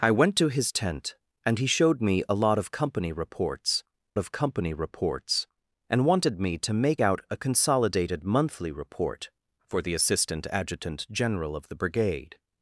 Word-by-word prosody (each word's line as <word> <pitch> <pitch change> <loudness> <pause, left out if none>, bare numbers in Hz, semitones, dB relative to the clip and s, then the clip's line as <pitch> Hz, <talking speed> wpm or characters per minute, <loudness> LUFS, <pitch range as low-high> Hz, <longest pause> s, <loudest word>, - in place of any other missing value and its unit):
I 115 - +7
went 150 - +5
to 165 - +6
his 135 -5 +1
tent, 85 - -3 0.3
and 115 +1 +2
he 135 - 0
showed 160 0 +4
me 95 -4 +2
a - - +2
lot 105 +1 +3
of 105 - -3
company 130 - -3
reports - - -1 0.3
of - - -2
company 80 -2 -2
reports, - - -2 0.4
and 125 +4 +3
wanted 170 - +3
me 90 -3 -2
to 110 - -1
make 145 +7 +2
out 95 -3 +3
a - - -4
consolidated 110 - +2
monthly 105 - 0
report, - - -6 0.3
for - - -2
the 85 - -3
assistant 80 -1 +2
adjutant 75 -4 -5
general 105 -9 -2
of 75 - -10
the - - -11
brigade. 110 -5 -2
110 Hz, 165 wpm, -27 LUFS, 85-130 Hz, 0.4 s, I